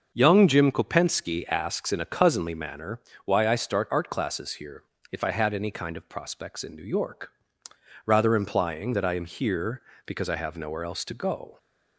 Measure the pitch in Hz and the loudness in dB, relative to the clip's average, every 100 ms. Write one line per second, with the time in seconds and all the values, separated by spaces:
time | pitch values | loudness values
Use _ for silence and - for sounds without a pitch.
0 | _ - 139 196 190 135 139 - 110 170 | _ 4 6 8 8 8 6 2 2 4
1 | 180 - - 85 - 82 82 - - 90 | 4 0 -2 -4 -2 -2 -2 -6 -4 -4
2 | 82 - 180 120 85 80 76 71 82 117 | -4 2 4 4 -4 -6 -8 -10 -10 -12
3 | _ - - 98 110 120 - 101 110 139 | _ -14 0 2 2 0 0 -2 0 -2
4 | - - 73 - 73 - 73 69 _ _ | -2 -6 -4 -6 -10 -12 -12 -16 _ _
5 | _ - 98 92 107 104 104 - 85 85 | _ -4 -2 0 0 0 -6 -6 -8 -8
6 | _ - 73 - 92 - - 78 90 185 | _ -12 -10 -10 -10 -10 -12 -12 -6 -4
7 | - - - _ _ _ - _ _ - | -4 -10 -18 _ _ _ -18 _ _ -10
8 | - 110 113 113 98 104 85 80 107 110 | 4 4 6 2 2 0 0 -4 -2 0
9 | 92 90 85 - 120 90 95 127 _ - | 0 -2 -6 -4 -2 0 -2 -6 _ -20
10 | - - 90 80 80 80 78 80 85 87 | -12 -6 -4 -4 -4 -6 -8 -6 -6 -6
11 | - 117 190 - - - _ _ _ | -8 -4 -4 -4 -8 -20 _ _ _